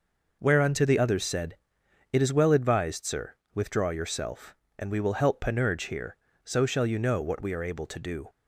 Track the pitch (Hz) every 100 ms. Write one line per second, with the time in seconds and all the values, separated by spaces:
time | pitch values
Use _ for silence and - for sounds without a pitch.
0 | _ _ _ _ 139 147 143 143 139 135
1 | 120 95 - 90 82 - _ _ _ _
2 | _ 131 131 139 156 147 123 113 82 -
3 | - 73 - _ _ 104 101 110 92 80
4 | 85 - 62 - - _ _ - 98 104
5 | 101 101 139 - - 117 123 85 - 76
6 | 58 - _ _ - 123 131 135 117 110
7 | 120 107 78 87 98 87 85 82 78 82
8 | 87 82 87 _